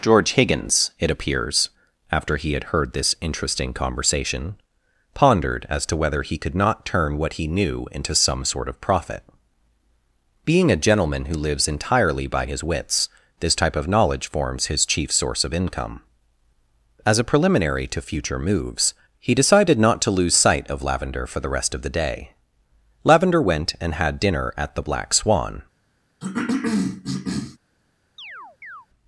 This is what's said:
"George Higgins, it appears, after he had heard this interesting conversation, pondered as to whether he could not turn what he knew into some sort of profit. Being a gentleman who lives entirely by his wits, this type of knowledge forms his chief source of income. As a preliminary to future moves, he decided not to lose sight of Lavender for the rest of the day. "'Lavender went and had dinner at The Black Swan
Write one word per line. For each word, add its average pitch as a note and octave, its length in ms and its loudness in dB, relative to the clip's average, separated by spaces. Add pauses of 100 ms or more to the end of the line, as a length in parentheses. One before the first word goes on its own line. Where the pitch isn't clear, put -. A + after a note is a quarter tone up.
"George A2 300 6
Higgins, - 580 2 (100)
it D#2+ 120 0
appears, C2+ 580 -2 (420)
after D2+ 260 -2
he D2 160 -2
had C2 120 -4
heard C#2+ 280 -2
this C2+ 280 -2
interesting C#2+ 500 -4
conversation, C2+ 880 -2 (560)
pondered D2 560 2
as D2 160 -2
to - 100 -4
whether D2 280 0
he D#2 160 -6
could D#2 160 -6
not G#2 320 0
turn D2 320 0
what D#2 140 -2
he D#2+ 140 -4
knew D2+ 440 -2
into D2 240 -6
some C2 280 0
sort C2 240 -4
of - 140 -10
profit. - 420 -2 (1200)
Being E3+ 280 4
a F2 60 4
gentleman D#2+ 480 2
who D2+ 100 -4
lives D2 320 -2
entirely D2+ 580 0
by B1+ 220 -4
his C#2+ 160 -6
wits, - 460 -2 (320)
this E2+ 120 -2
type E2 220 0
of D2+ 120 -2
knowledge F2 440 2
forms C2+ 360 -4
his D2 200 0
chief - 240 -2
source - 320 -2
of C2 100 -4
income. D2+ 480 -4 (1040)
As A2 140 4
a A#2+ 40 0
preliminary A#2 640 2
to - 140 -6
future - 380 -6
moves, C#2 560 -2 (240)
he - 160 0
decided E3 420 6
not A2 240 4
to A2+ 100 0
lose F2+ 240 2
sight D#2 320 4
of C#2 140 -4
Lavender C2 460 -4
for - 140 -8
the C2+ 80 -6
rest C2+ 260 -2
of C2+ 80 -8
the C#2+ 60 -4
day. C#2+ 420 -4 (720)
"'Lavender E3 380 6
went E2+ 400 0
and E2 140 -2
had D2 240 -2
dinner C#2 380 0
at C#2+ 180 -6
The D2 60 -2
Black C2+ 320 -4
Swan A#1+ 480 2 (3500)